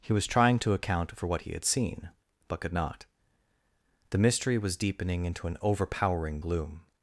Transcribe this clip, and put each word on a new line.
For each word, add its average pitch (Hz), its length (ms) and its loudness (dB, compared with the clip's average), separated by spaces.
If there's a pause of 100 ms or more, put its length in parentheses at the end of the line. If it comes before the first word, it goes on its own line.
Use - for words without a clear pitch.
He - 120 0
was 104 140 2
trying 120 320 6
to 110 140 2
account 87 420 -2
for - 140 -6
what 85 160 0
he 80 80 -10
had 80 140 -8
seen, 85 440 -2 (380)
but - 140 -6
could 85 120 -4
not. 82 320 -4 (1040)
The 98 80 2
mystery 120 380 4
was 101 200 -2
deepening 90 480 -2
into 87 220 -4
an 87 140 -4
overpowering 90 800 0
gloom. 78 460 -4 (200)